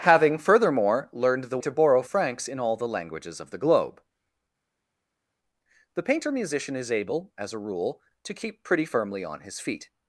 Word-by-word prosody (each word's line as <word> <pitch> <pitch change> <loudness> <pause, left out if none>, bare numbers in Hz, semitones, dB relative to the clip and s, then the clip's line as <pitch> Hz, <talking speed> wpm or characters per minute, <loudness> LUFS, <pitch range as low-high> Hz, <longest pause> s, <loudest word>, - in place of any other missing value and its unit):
Having, 160 -3 +7
furthermore, 190 - +4
"learned 125 +2 +1
the 125 0 -5
to 125 - -4
borrow 150 -5 +5
francs 130 -4 -2
in 135 - -8
all 115 -2 0
the 120 - -5
languages 85 -6 -7
of - - -14
the - - -11
globe," - - +2 1.9
the 175 - -3
painter 300 - 0
musician 150 - -3
is 125 -2 -6
able, 160 - -2
as 100 +1 -8
a 110 - -7
rule, 105 0 -5 0.2
to - - -7
keep 220 +2 -10
pretty 165 -4 +2
firmly 100 - -3
on - - -10
his - - -11
feet. - - -7
130 Hz, 175 wpm, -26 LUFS, 115-180 Hz, 1.9 s, Having